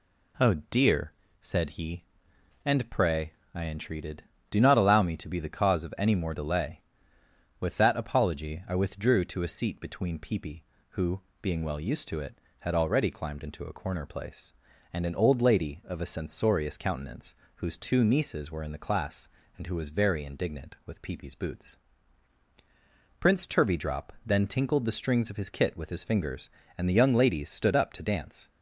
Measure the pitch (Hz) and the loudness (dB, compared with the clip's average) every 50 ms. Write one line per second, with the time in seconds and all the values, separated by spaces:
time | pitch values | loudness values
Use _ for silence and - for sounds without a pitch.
0 | _ _ _ _ _ _ _ - 131 117 92 76 - _ - 127 139 117 80 71 | _ _ _ _ _ _ _ 4 4 4 4 2 0 _ 2 6 6 6 6 4
1 | 73 - _ _ _ _ _ _ - - - 90 82 71 - - 82 80 85 85 | 0 -6 _ _ _ _ _ _ -8 -2 0 0 0 0 -4 -6 -6 -6 -6 -8
2 | _ _ _ _ _ _ _ _ _ _ _ _ _ 143 143 135 117 - - - | _ _ _ _ _ _ _ _ _ _ _ _ _ 0 0 0 0 -2 0 2
3 | 95 85 80 80 78 78 _ _ _ _ - 87 82 80 78 78 - - 80 78 | 2 2 2 0 -2 -4 _ _ _ _ -6 -4 -4 -2 -4 -4 -6 -6 -8 -6
4 | 76 76 78 - - _ _ _ _ _ - 107 120 135 139 120 98 101 104 107 | -6 -8 -10 -10 -16 _ _ _ _ _ 2 4 6 6 6 6 6 6 6 6
5 | 98 85 82 - - 78 87 87 76 80 - - 104 98 92 82 85 76 - - | 4 2 -2 -4 -6 -6 -4 -4 -4 -6 -2 0 2 2 2 2 0 -6 -4 0
6 | 101 107 107 90 82 82 78 76 76 76 85 90 78 73 - - _ _ _ _ | 2 2 2 2 0 -2 -4 -4 -2 0 0 0 0 -2 -8 -16 _ _ _ _
7 | _ _ _ _ _ _ _ _ _ _ _ _ - 87 - - 107 117 117 120 | _ _ _ _ _ _ _ _ _ _ _ _ -4 -4 2 4 4 4 4 0
8 | 110 - - 127 113 92 78 71 78 78 78 87 95 - 90 92 98 - - 98 | -6 0 2 2 2 2 0 -2 -4 -6 -6 -8 -6 -2 0 0 0 0 -2 0
9 | 98 123 127 98 87 - - 95 87 85 - - - 107 - - - 78 - - | 2 4 4 4 2 0 -2 -4 -2 -2 -2 0 -2 -2 -4 -6 -10 -12 -6 -4
10 | 92 87 82 78 - - 107 95 - 78 76 78 _ _ _ _ _ _ - - | -4 -4 -4 -4 -4 -6 -6 -6 -4 -8 -10 -12 _ _ _ _ _ _ -4 -2
11 | 92 85 90 95 _ _ _ _ - 98 85 82 80 78 76 76 78 98 147 - | -2 -2 -2 -4 _ _ _ _ -4 -2 -2 0 -2 -2 -4 -2 -2 -4 -4 -4
12 | - - 85 76 73 67 - _ _ _ _ _ - 87 85 85 80 80 98 131 | -4 -6 -6 -6 -6 -8 -12 _ _ _ _ _ -6 0 2 2 2 2 2 0
13 | 127 87 - - 90 76 73 71 78 73 - - - 82 - - - 95 92 82 | 0 0 -4 -4 -8 -8 -6 -6 -8 -10 -8 -8 -10 -10 -10 -8 -6 -4 -4 -4
14 | 71 - - - - - - - - - _ _ _ _ _ _ _ _ - 87 | -6 -6 -8 -8 -8 -8 -10 -12 -14 -14 _ _ _ _ _ _ _ _ -4 -2
15 | 87 87 85 - 107 123 139 120 120 123 113 90 80 73 73 80 _ - 92 82 | -2 -2 2 4 4 4 6 6 6 4 4 4 2 -2 -6 -10 _ -8 -6 -4
16 | 85 - - 85 80 76 - - 110 110 101 82 76 76 - - - 98 87 65 | -4 -4 -4 -4 -6 -6 -4 0 2 2 2 2 0 -2 -6 -4 -4 -4 -4 -4
17 | 69 65 62 - - - - _ _ _ _ _ - 82 - - - - 131 127 | -6 -10 -10 -10 -12 -12 -14 _ _ _ _ _ -6 -6 -2 -4 -2 0 2 4
18 | 117 107 123 151 147 - - 78 73 73 78 78 78 76 76 73 - - 104 95 | 4 4 4 2 0 -2 -4 -6 -8 -6 -8 -6 -6 -6 -8 -10 -4 -2 -2 -2
19 | 76 73 - - - - _ _ _ _ _ - 87 87 92 85 78 73 76 98 | -2 -4 -8 -12 -14 -14 _ _ _ _ _ -10 -6 -4 -4 -4 -4 -2 0 2
20 | 104 101 87 76 71 71 69 - 90 82 78 69 65 - - _ _ - 80 _ | 2 4 2 0 -4 -8 -6 -4 -4 -4 -4 -8 -10 -12 -18 _ _ -14 -14 _
21 | - - 87 - - 69 - _ - 80 64 - - - - _ _ _ _ _ | -8 -8 -8 -8 -8 -14 -8 _ -6 -6 -6 -8 -12 -14 -14 _ _ _ _ _
22 | _ _ _ _ _ _ _ _ _ _ _ _ _ _ _ _ _ _ _ _ | _ _ _ _ _ _ _ _ _ _ _ _ _ _ _ _ _ _ _ _
23 | _ _ _ _ - 175 196 185 - - - - 139 104 90 78 - 76 67 71 | _ _ _ _ 2 2 2 2 -2 0 2 2 4 2 2 0 0 -4 -4 -4
24 | - - - - - - 101 101 101 95 - 135 135 - 151 143 120 113 - - | -8 -12 -20 -16 -2 2 2 2 2 2 0 -2 0 2 0 0 0 0 -2 0
25 | - - 123 120 113 - 104 - 98 - - - - - - - 80 - 90 82 | 0 2 2 2 2 0 -4 -6 -6 -6 0 0 0 0 0 -6 -8 -6 -6 -6
26 | - - 117 101 78 71 64 - - - _ - _ _ _ - 90 90 90 107 | -2 0 0 0 0 -2 -6 -6 -12 -16 _ -20 _ _ _ -4 -2 2 4 4
27 | 127 139 123 117 131 127 90 73 71 - - - - 104 92 139 - - - - | 4 6 6 4 4 4 2 0 -4 -6 -6 0 0 2 2 2 0 0 -4 -6
28 | 80 - 104 85 - - - - - - _ _ | -4 -2 -2 -2 -4 -8 -12 -14 -14 -14 _ _